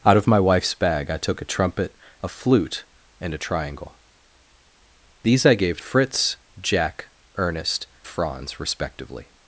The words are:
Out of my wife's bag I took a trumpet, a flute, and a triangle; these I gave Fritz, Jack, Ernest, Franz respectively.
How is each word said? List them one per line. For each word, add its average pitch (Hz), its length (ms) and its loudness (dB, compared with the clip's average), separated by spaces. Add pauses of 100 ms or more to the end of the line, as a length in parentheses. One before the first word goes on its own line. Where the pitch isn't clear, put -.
Out 104 120 8
of 104 120 4
my 107 120 6
wife's 92 340 2
bag 80 360 -2
I 80 80 -4
took - 240 -4
a - 40 -10
trumpet, 92 480 -2 (280)
a 90 60 -6
flute, 107 560 0 (360)
and 87 120 -6
a 78 60 -6
triangle; 73 560 -6 (1300)
these 127 240 4
I 135 80 8
gave 92 260 0
Fritz, - 580 -2 (240)
Jack, 82 480 -2 (280)
Ernest, 85 500 -4 (160)
Franz 69 560 -6
respectively. 65 680 -10 (180)